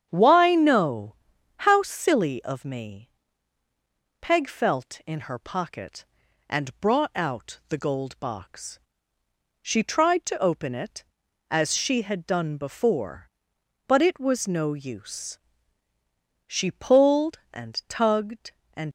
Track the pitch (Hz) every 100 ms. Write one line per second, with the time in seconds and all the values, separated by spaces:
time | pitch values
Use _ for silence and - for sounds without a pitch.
0 | _ 165 240 349 349 339 302 240 160 117
1 | 104 _ _ _ _ _ - 285 392 -
2 | - 285 160 123 - 135 139 127 110 98
3 | 117 _ _ _ _ _ _ _ _ _
4 | _ _ - 339 269 - 240 131 - -
5 | - 156 - 123 - 185 170 - 98 -
6 | _ _ _ _ _ 147 131 - 202 262
7 | 302 - 160 117 - - _ 147 156 135
8 | 135 - 131 104 - - - - _ _
9 | _ _ _ _ _ _ - 220 208 -
10 | 330 349 - 370 185 156 143 123 190 -
11 | _ _ _ _ _ 160 156 - - 247
12 | 202 196 - 180 160 147 143 - 240 156
13 | 92 69 _ _ _ _ _ _ - 180
14 | 359 - 269 254 196 175 151 147 135 104
15 | - - - - _ _ _ _ _ _
16 | _ _ _ _ _ - 185 - - 254
17 | 277 294 311 - _ - 113 - _ -
18 | 226 214 208 226 - _ _ - 156